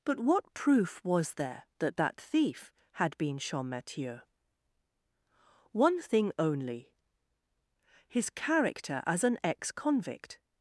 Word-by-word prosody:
But 280 Hz, -3 st, 0 dB
what 330 Hz, -, +2 dB
proof 255 Hz, -11 st, +3 dB
was 175 Hz, -3 st, +1 dB
there 130 Hz, -6 st, -5 dB, 0.2 s
that -, -, -1 dB
that -, -, +1 dB
thief 310 Hz, -2 st, 0 dB, 0.2 s
had 175 Hz, -6 st, 0 dB
been 145 Hz, -4 st, -2 dB
Champmathieu? 130 Hz, -2 st, -6 dB, 1.5 s
One 330 Hz, +10 st, +5 dB
thing 220 Hz, -, +2 dB
only. 135 Hz, -5 st, -2 dB, 1.1 s
His 240 Hz, -3 st, 0 dB
character 290 Hz, -, 0 dB
as 170 Hz, +5 st, +1 dB
an 245 Hz, -1 st, +4 dB
ex -, -, -1 dB
convict. 470 Hz, -, -2 dB
185 Hz, 115 wpm, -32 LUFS, -, 1.5 s, One